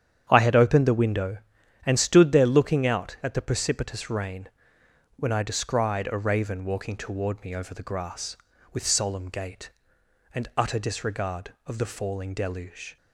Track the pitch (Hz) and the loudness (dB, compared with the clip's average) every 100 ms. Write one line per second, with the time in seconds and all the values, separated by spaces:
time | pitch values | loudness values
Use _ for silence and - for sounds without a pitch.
0 | _ _ - 123 117 117 117 147 131 113 | _ _ 4 4 6 4 6 6 4 2
1 | 113 104 95 104 _ _ _ _ - 131 | 0 0 -4 -8 _ _ _ _ -2 0
2 | - 175 160 147 123 139 139 151 127 110 | 6 8 8 6 6 6 4 0 2 -2
3 | 87 - 131 - - 123 - 131 - - | -4 -8 -6 -4 -2 -2 -2 -4 -6 -8
4 | - 110 95 92 95 _ _ _ _ _ | -4 -4 -4 -8 -14 _ _ _ _ _
5 | _ - 117 107 104 - - 123 110 101 | _ -6 -2 0 -2 -4 -2 0 0 -2
6 | 101 107 107 104 104 92 95 98 - 98 | -4 -2 2 0 0 -4 -4 -4 -6 -10
7 | - 98 101 101 95 90 90 - - 95 | -8 -4 -4 -4 -8 -8 -8 -12 -8 -6
8 | 87 - - - _ _ _ 123 - - | -6 -8 -12 -12 _ _ _ -6 0 0
9 | 101 95 92 98 95 92 - _ _ _ | 0 -4 -8 -10 -10 -12 -20 _ _ _
10 | _ _ _ 127 120 - 117 113 107 - | _ _ _ -8 -4 -2 -2 -2 -4 -4
11 | 117 104 95 90 - _ - 113 113 - | -6 -4 -6 -6 -12 _ -12 -6 -6 -4
12 | 101 98 95 95 95 92 90 - - - | -6 -6 -6 -4 -4 -6 -12 -16 -18 -18
13 | _ | _